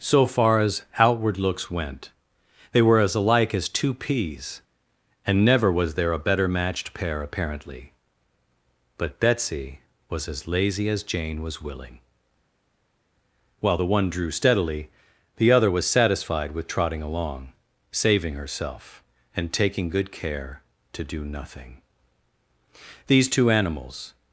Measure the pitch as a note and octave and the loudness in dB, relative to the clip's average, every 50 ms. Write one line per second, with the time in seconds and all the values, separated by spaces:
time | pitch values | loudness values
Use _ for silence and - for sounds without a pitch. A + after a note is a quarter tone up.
0 | - - - C#3+ C3 A#2+ - - A2+ A2+ A2 A2 G#2+ G#2 G2 - - _ - - | 0 4 4 4 4 4 4 2 4 4 4 4 2 0 -2 -4 -10 _ 2 4
1 | A2+ A#2+ A#2+ A2+ A2 A2 F#2+ F#2+ F#2+ F#2+ F2+ - - - F2 E2+ D#2+ C#2 C2+ C2+ | 4 4 4 2 -2 -2 -2 0 -2 -2 -2 -4 -8 -6 -6 -6 -4 -6 -8 -12
2 | - - _ _ _ _ _ _ _ _ _ _ - _ - B2 A2+ A2+ A2+ A2 | -16 -20 _ _ _ _ _ _ _ _ _ _ -20 _ 2 4 6 6 6 6
3 | G#2 F#2+ G2 A2 G2 G#2+ A#2 A#2 A2+ - - F#2+ E2+ - - - - C#3 B2 - | 4 2 2 0 2 4 4 4 2 0 -2 -4 -4 -4 -4 -2 -2 -2 -4 -6
4 | - - C#3+ B2+ F#2+ D#2+ C#2+ B1 - - - - _ _ _ _ _ _ _ _ | -6 -4 -2 -2 -2 -4 -6 -10 -14 -14 -16 -16 _ _ _ _ _ _ _ _
5 | _ _ _ _ _ - G2 G2 G#2 A#2 C3 B2 A2 G2 F2 F2 F2 D#2+ D2 F2+ | _ _ _ _ _ 0 2 4 6 6 4 4 4 2 2 2 0 0 0 -2
6 | E2+ E2+ E2+ D#2+ D#2 G2 G2 F#2+ F#2+ F2+ F2+ F2+ F2+ F#2 F2+ - - - _ - | 0 0 -2 -2 0 0 2 2 2 0 0 0 -2 -2 -4 -6 -10 -12 _ -8
7 | F#2+ E2+ D#2 D2+ D2 D2 - G2+ F2 D#2 D2 C#2+ - - C2+ B1 C#2 - _ _ | -6 -6 -4 -6 -8 -8 -6 -6 -4 -4 -6 -8 -12 -14 -16 -16 -18 -20 _ _
8 | _ _ _ _ _ _ _ _ _ _ _ _ _ _ _ _ _ _ _ - | _ _ _ _ _ _ _ _ _ _ _ _ _ _ _ _ _ _ _ -6
9 | E2+ D#2+ - _ - A#2 A#2+ A#2+ - - D#2+ C#2+ C2+ C2 C2+ - _ _ _ _ | -6 -6 -2 _ 2 2 2 0 -4 -6 -6 -8 -8 -10 -14 -20 _ _ _ _
10 | _ _ E2 D#2+ - - C#2 - - E2 F2 F#2 F#2+ G2+ F#2 G2 G#2 G#2+ G#2+ G2+ | _ _ -8 -8 -8 -8 -10 -10 -6 -4 -2 0 0 0 -2 -2 -2 -2 -4 -4
11 | - - - F2+ D#2+ D#2+ D#2 D#2 D#2+ E2 - - D#2 D2 C#2 B1+ B1+ A#1+ A#1 - | -4 -6 -6 -6 -4 -6 -6 -6 -6 -8 -10 -10 -10 -12 -12 -12 -14 -16 -18 -20
12 | _ _ _ _ _ _ _ _ _ _ _ _ _ _ _ _ _ _ _ _ | _ _ _ _ _ _ _ _ _ _ _ _ _ _ _ _ _ _ _ _
13 | _ _ _ _ _ _ _ _ _ _ _ _ - G2+ F2 E2+ F2+ F2 G#2 G#2 | _ _ _ _ _ _ _ _ _ _ _ _ 0 0 2 2 0 0 2 0
14 | F#2+ F#2 F2 F2+ F2 D#2+ D#2 - - B2+ A#2+ G2+ F2 E2 D#2 D2+ D2+ - _ _ | 0 0 -2 -4 -4 -4 -4 2 2 4 4 4 0 -2 -4 -6 -10 -12 _ _
15 | _ _ _ _ _ _ _ - A2+ A#2 B2+ B2+ A2+ G2+ F2+ F2+ E2+ - - B2+ | _ _ _ _ _ _ _ 2 4 6 6 6 6 4 2 0 -2 2 2 4
16 | A#2 G#2 G2 - - - E2 D#2 D2+ D2 D2+ E2 E2 - - - E2+ D#2+ D#2+ D#2 | 4 4 2 0 -2 -4 -4 -4 -4 -4 -6 -8 -8 -6 -2 -2 -2 -2 -2 -6
17 | D#2 D2+ D#2+ E2+ E2+ D#2 C#2 C2 C2+ C2 _ _ _ _ _ _ _ _ - - | -6 -6 -4 -4 -4 -6 -6 -10 -12 -16 _ _ _ _ _ _ _ _ -8 -2
18 | - A2+ G#2 G2 E2+ E2 D2 C#2+ D2 D2 - - E2 C#2 C2+ - - - - - | 2 4 4 4 2 -4 -6 -8 -10 -10 -8 -8 -8 -8 -8 -12 -18 -20 -20 -20
19 | _ _ _ _ _ _ _ F2+ E2+ E2 - - G#2 G2 - - F2+ E2+ - G2 | _ _ _ _ _ _ _ -6 -6 -4 -2 0 -2 0 0 -2 -4 -2 -2 -2
20 | F#2+ - - - - D#2+ D2+ C#2+ C2+ C2+ C2+ - _ _ _ _ _ _ - - | -4 -4 -8 -8 -6 -6 -6 -6 -8 -10 -14 -16 _ _ _ _ _ _ -12 -10
21 | E2 C#2+ D#2+ D#2 D2 D2 D2 D2 C#2+ - - C#2 C2 B1 B1 - _ _ _ _ | -10 -8 -8 -8 -8 -8 -8 -10 -12 -12 -16 -18 -16 -18 -20 -20 _ _ _ _
22 | _ _ _ _ _ _ _ _ _ _ _ _ _ _ _ - - - - - | _ _ _ _ _ _ _ _ _ _ _ _ _ _ _ -20 -20 -20 -20 -20
23 | _ - C#3 C3 B2+ - - C3 B2 A#2 A2 A2 G2+ F2 D#2 C#2+ B1+ C2+ - - | _ 4 6 6 6 4 2 2 4 4 4 4 2 0 -2 -4 -8 -12 -14 -16
24 | - - _ _ _ _ | -18 -18 _ _ _ _